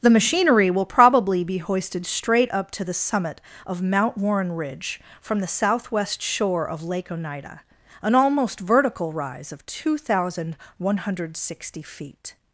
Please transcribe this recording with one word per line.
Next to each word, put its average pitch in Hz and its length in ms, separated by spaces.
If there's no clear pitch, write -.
The 240 80
machinery 226 600
will 185 160
probably 226 560
be 185 160
hoisted 185 480
straight 240 440
up 196 200
to - 120
the 175 100
summit 175 460
of 180 160
Mount 196 340
Warren 196 380
ridge 156 480
from 208 220
the 180 60
southwest 214 720
shore 180 440
of 160 160
Lake 180 300
Oneida, 156 500
an 220 140
almost 269 460
vertical 196 500
rise 139 400
of 147 140
two - 320
thousand 180 580
one 196 200
hundred 175 380
sixty - 460
feet. - 540